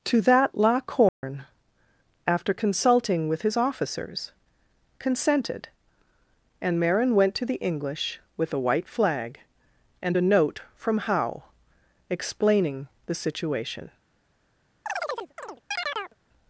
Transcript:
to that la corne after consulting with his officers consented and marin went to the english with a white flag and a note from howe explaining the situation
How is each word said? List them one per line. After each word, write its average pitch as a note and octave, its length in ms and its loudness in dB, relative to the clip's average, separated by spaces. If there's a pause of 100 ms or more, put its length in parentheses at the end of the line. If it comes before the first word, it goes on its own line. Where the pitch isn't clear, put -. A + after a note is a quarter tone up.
to A#3 160 4
that B3+ 360 4
la A3+ 240 4
corne C#3 640 0 (800)
after F3 300 0
consulting G3+ 760 2
with D#3+ 140 -2
his G#3+ 120 0
officers - 760 -4 (680)
consented - 720 -2 (880)
and F3 200 0
marin G#3 360 2
went G3 200 4
to B3+ 100 -4
the B3+ 100 -2
english D3+ 640 -4 (160)
with D#3+ 160 -2
a C#3+ 80 -2
white C3 280 0
flag C#3 520 -2 (600)
and F3+ 160 0
a F3+ 60 4
note F3+ 420 2 (140)
from A3 220 -2
howe D#3 480 -2 (640)
explaining F3 760 0 (200)
the E3+ 80 -4
situation C#3+ 760 -6 (2500)